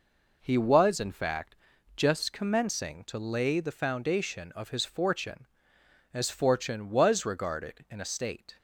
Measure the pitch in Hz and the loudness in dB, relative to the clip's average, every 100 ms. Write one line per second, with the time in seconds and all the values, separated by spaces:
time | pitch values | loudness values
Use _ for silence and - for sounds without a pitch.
0 | _ _ _ _ - 127 113 143 196 - | _ _ _ _ 0 2 6 8 6 2
1 | 101 - 87 80 - _ _ _ _ - | -6 -4 -4 -4 -8 _ _ _ _ 2
2 | 143 156 - - 202 214 233 - 85 78 | 2 2 -4 -6 -2 0 0 -4 -8 -10
3 | - 110 110 117 127 160 160 - 139 127 | -10 -8 -4 0 0 0 -2 -4 -4 -2
4 | 123 190 185 - 87 - 110 127 - - | -2 -2 -4 -8 -12 -12 -6 -4 -4 0
5 | 185 170 - - - _ _ _ _ _ | 0 0 -6 -12 -20 _ _ _ _ _
6 | _ 123 120 - 131 127 - 110 101 113 | _ -4 -4 2 4 4 0 -6 -2 4
7 | 180 226 113 95 92 78 76 - - 104 | 4 4 -2 -2 -4 -4 -8 -14 -16 -10
8 | 92 - 117 - - - | -8 -6 -6 -8 -14 -20